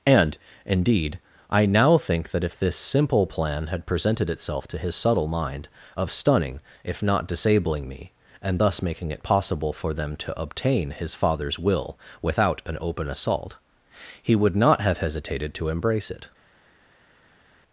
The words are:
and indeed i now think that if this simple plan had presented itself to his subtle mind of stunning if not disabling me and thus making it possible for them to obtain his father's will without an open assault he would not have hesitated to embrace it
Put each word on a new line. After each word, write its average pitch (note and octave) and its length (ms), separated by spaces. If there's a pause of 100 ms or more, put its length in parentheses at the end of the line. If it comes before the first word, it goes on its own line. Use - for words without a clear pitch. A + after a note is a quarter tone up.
and F#2 320 (280)
indeed F2+ 540 (300)
i G#2 160
now A#2 320
think E2+ 340
that E2+ 120
if E2+ 140
this F2+ 180
simple C3+ 520
plan D#2 400
had E2+ 180
presented G#2 440
itself D2+ 380
to - 100
his E2+ 180
subtle G2+ 340
mind D2+ 400 (280)
of F#2 160
stunning D#2 480 (240)
if - 180
not G2 240
disabling E2+ 640
me C2 240 (280)
and F#2+ 200
thus F#2 240
making E2+ 280
it - 120
possible D#2+ 500
for D#2+ 220
them D2+ 220
to - 220
obtain E2 520
his E2 240
father's D2+ 440
will E2+ 400 (220)
without E2 460
an D#2+ 140
open E2 280
assault - 480 (680)
he A#2 140
would G2+ 200
not A2+ 260
have G2 160
hesitated D2+ 560
to D#2+ 160
embrace G#2+ 400
it - 180 (1400)